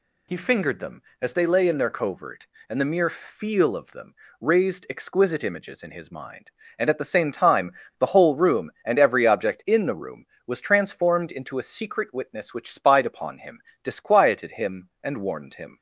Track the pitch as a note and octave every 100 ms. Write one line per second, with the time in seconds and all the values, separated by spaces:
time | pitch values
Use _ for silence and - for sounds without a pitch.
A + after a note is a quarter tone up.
0 | _ _ _ F3+ - B3 D#3 F#2+ D2 B1
1 | _ _ B2+ F3 E3+ F3+ F3+ D3+ A#2+ -
2 | G#2+ F2+ C#2 - - _ _ A#2+ C#3 E3+
3 | E3+ - - - G#3+ G#3 D3+ F2+ - B1+
4 | G1+ _ - _ A#2+ F3+ F#3+ F3+ - -
5 | - F#3 F#3+ D#3+ G#2 E2+ - C2+ E2+ E2+
6 | D#2 E2+ - - _ _ - - B2 D3+
7 | C#3+ F3+ D#3 - F3 A#2+ F2+ - - _
8 | B2+ G3 E3+ C#3 F3 A2+ D#2 _ - B2
9 | C#3 B2 A2+ G2+ G#2+ - - A3 E3+ F2
10 | C2 B1 _ _ - B2 - G3+ G3 -
11 | F3 F3 E3+ C3 C3 C3 - - D3 -
12 | - B2 - A2 - A#2 - - C#3 C#3
13 | A#2 - D#2 - D#2+ D#2 _ _ B2+ -
14 | - G3+ D3 G2 E2+ - G#2 F#2 F#2 _
15 | C#3 C3+ G2 D#2 C#2 - D#2+ -